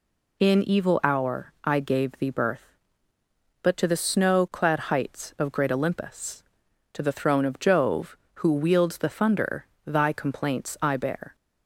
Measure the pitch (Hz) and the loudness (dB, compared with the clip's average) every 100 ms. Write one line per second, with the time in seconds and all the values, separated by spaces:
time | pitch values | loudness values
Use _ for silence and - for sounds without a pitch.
0 | _ _ _ _ 196 196 - 202 185 175 | _ _ _ _ 4 4 2 0 2 2
1 | 143 139 131 127 - _ 151 147 139 135 | 2 0 -2 -4 -10 _ -2 -2 0 0
2 | 131 - 135 135 117 113 _ _ _ _ | -2 -4 -4 -2 -2 -4 _ _ _ _
3 | _ _ _ _ _ _ 180 180 175 170 | _ _ _ _ _ _ -2 0 -2 0
4 | - - 185 185 180 - 170 156 - 143 | 0 2 4 2 0 0 0 0 0 -2
5 | - - - - 143 - 139 131 160 - | -2 -10 -18 -6 -4 -2 -2 0 -2 -4
6 | - - - - _ _ _ _ _ - | -10 -12 -14 -14 _ _ _ _ _ -6
7 | 143 - 156 139 135 131 196 180 123 80 | -4 -2 0 2 0 0 2 4 2 -2
8 | - - _ - 170 147 160 180 170 - | -6 -16 _ -2 0 2 2 2 2 -2
9 | 156 - 220 202 - 151 - _ - 151 | -6 0 0 2 -2 -6 -12 _ -4 0
10 | 147 151 147 - 147 123 - - 151 135 | 0 -2 -6 -4 -4 -4 -6 -4 -2 -2
11 | 135 - - _ _ _ | -4 -8 -14 _ _ _